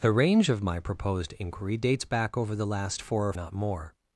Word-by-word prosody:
The 115 - +6
range 170 - +6
of 110 -6 +2
my 90 -3 -1
proposed 95 -1 -3
inquiry 100 +2 -5
dates 125 +2 +2
back 115 -3 -1
over 110 -3 -1
the 105 0 -1
last 100 -1 -3
four 105 -3 0
or 100 - -1
not 85 -1 -8
more. 95 -6 -4
105 Hz, 215 wpm, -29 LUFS, 95-115 Hz, -, The